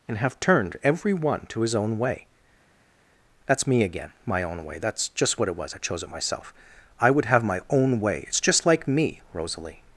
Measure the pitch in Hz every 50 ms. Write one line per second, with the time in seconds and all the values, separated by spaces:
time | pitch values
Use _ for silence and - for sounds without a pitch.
0 | _ - 117 104 123 131 - _ - - 185 143 98 85 - - - 139 156 175
1 | - 208 196 180 156 147 113 - - - - 110 113 113 117 107 101 107 113 107
2 | 120 131 98 - - _ _ _ _ _ _ _ _ _ _ _ _ _ _ _
3 | _ _ _ _ _ _ _ _ _ - 135 - - 139 127 120 107 90 80 78
4 | 71 80 _ _ _ 120 98 92 90 82 87 85 78 76 78 82 - 110 - -
5 | - - _ - 143 - - - 113 92 87 85 78 73 - - - - 98 85
6 | 87 - - 82 - - - - - - - - - - - - - _ _ -
7 | 117 123 139 147 131 107 127 120 113 104 92 92 - - 147 135 131 135 127 110
8 | 101 104 90 69 - - - - - 185 175 - - 175 165 160 - 143 135 151
9 | 160 107 - - - - - 87 80 85 - 85 82 80 - - _ - _